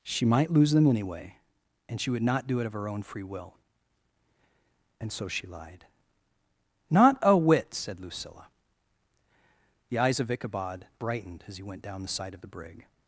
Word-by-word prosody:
She 125 - -2
might 135 +8 +3
lose 150 -2 +5
them 155 0 +6
anyway, 100 -10 -2 0.5
and 115 -2 -8
she 135 - -3
would 120 -2 -2
not 125 +2 0
do 125 -2 -1
it 120 - -3
of 110 - -8
her 105 -1 -7
own 105 0 -7
free 100 0 -12
will, 95 -1 -13 1.4
and 110 -1 -9
so 105 -1 -7
she 95 - -5
lied. 85 0 -17 1.0
"Not 250 +11 +7
a 200 0 +7
whit!" 160 -3 +3
said 100 -4 -7
Lucilla. 90 -1 -12 1.4
The 120 - -3
eyes 130 +1 +2
of 125 -3 -3
Ichabod 95 -6 -7
brightened 115 -7 -7
as 100 -2 -13
he 95 - -15
went 95 -2 -13
down 95 -2 -11
the 95 - -10
side 95 0 -5
of 95 - -19
the - - -17
brig. - - -17
105 Hz, 180 wpm, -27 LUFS, 95-125 Hz, 1.4 s, Not